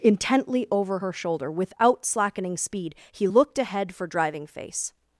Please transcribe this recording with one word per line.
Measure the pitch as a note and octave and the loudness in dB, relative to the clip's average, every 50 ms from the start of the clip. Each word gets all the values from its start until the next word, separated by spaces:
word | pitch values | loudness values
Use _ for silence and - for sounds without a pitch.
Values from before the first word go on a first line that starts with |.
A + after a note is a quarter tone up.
Intently | - A3+ G#3 - - - B3+ C4+ - - B3+ B3+ A#3 - | 6 6 4 4 2 0 0 0 0 0 -4 -4 -2 0
over | G3+ G3+ G3+ F#3 G3 | 0 0 0 -2 -4
her | F3+ F#3+ F#3 | -4 -4 -6
shoulder, | F3 - - F3 E3 D#3 C3 C#3+ | -6 -4 -4 -4 -2 -2 -4 -6
without | D#3+ F3 F#3 - - - A3+ A#3+ B3 - - | -4 -4 -4 -4 0 4 4 4 4 2 -4
slackening | - - A3+ G3+ G3+ _ - F#3 F3+ F3+ | -6 -2 -2 -2 -2 _ -6 -6 -6 -4
speed, | E3+ - - - G3 F3 D#3+ - - - - | -6 -6 -6 -6 -6 -8 -8 -12 -14 -20 -20
he | _ - G#3 | _ -2 0
looked | F#3 F#3+ A#3+ D4 D4 _ C#4 | 6 6 6 6 6 _ -4
ahead | B3 F#3 F#3+ G3 G3 F3+ F#3 | -2 -2 -2 -4 -4 -4 -6
for | - F#3 | -10 -10
driving | D#3+ D#3+ F3 D#3+ D#3 D3 D3 D3 | -4 -2 0 0 0 -2 -8 -12
face. | D3+ - - - - - - - - _ _ _ _ _ | -12 -14 -14 -14 -10 -8 -8 -8 -8 _ _ _ _ _